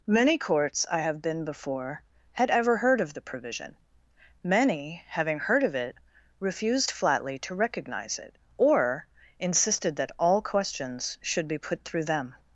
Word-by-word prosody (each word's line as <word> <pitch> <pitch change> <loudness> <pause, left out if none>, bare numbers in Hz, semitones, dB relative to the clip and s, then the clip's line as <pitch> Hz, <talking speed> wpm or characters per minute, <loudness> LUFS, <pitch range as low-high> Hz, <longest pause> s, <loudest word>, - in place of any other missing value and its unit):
Many 245 +9 +5
courts 145 - +1
I 170 -2 0
have 155 -1 -2
been 160 0 -3
before 140 -1 -6 0.3
had 250 +2 +1
ever 235 0 +4
heard 255 0 +4
of 155 -6 -4
the - - -11
provision; 120 -3 -9 0.7
many, 180 - +1
having 160 -2 -1
heard 260 - +3
of 255 - +1
it, 125 -1 -3 0.4
refused 220 +7 +1
flatly 135 0 0
to 185 +8 -8
recognize 225 +6 -3
it, - - -17 0.2
or - - +4 0.3
insisted 180 -1 +3
that 135 - -2
all 180 +5 +4
questions 140 -13 -3
should 175 -4 -1
be 155 -1 -4
put 175 +3 -6
through 165 -2 -3
them. 150 -5 -2
170 Hz, 155 wpm, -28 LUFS, 145-215 Hz, 0.7 s, Many